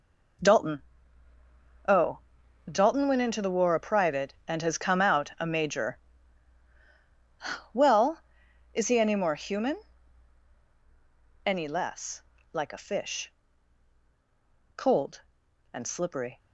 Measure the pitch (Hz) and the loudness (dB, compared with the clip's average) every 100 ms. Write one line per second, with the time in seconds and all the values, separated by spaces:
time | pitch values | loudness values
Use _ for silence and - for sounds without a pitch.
0 | _ _ _ _ 180 220 156 151 - _ | _ _ _ _ 4 6 2 -8 -12 _
1 | _ - - - - - _ - - 190 | _ -20 -20 -20 -20 -20 _ -8 2 2
2 | 135 147 _ _ _ _ - 156 202 277 | 2 -4 _ _ _ _ -6 2 2 2
3 | 277 254 240 220 190 180 180 160 - 214 | 0 2 0 -2 -2 0 2 0 0 0
4 | 175 139 139 - - 165 165 156 - 185 | 2 0 -6 -12 -8 -2 -2 -2 0 2
5 | 196 151 143 - 165 160 151 139 117 - | 2 2 -2 -8 -4 -2 -2 -4 -6 -8
6 | _ _ _ _ _ _ _ - _ _ | _ _ _ _ _ _ _ -20 _ _
7 | _ _ _ _ - - - 226 285 214 | _ _ _ _ -12 -12 -6 2 6 6
8 | 262 330 _ _ _ _ _ - 220 240 | 4 -2 _ _ _ _ _ -4 0 2
9 | 214 208 170 - - 202 240 370 - _ | 2 2 0 -2 -4 -4 -4 -6 -12 _
10 | _ _ _ _ _ _ _ _ _ - | _ _ _ _ _ _ _ _ _ -20
11 | _ _ _ _ 202 185 151 160 131 - | _ _ _ _ -4 -4 -4 -4 -6 -8
12 | - - _ _ _ 160 147 98 - - | -14 -16 _ _ _ -8 -8 -12 -8 -8
13 | - - - _ _ _ _ _ _ _ | -6 -10 -12 _ _ _ _ _ _ _
14 | _ _ _ _ _ _ _ - 262 190 | _ _ _ _ _ _ _ -4 0 2
15 | 139 - _ _ _ _ _ 131 117 - | 0 -12 _ _ _ _ _ -12 -12 -8
16 | 175 139 123 120 _ | -6 -6 -10 -12 _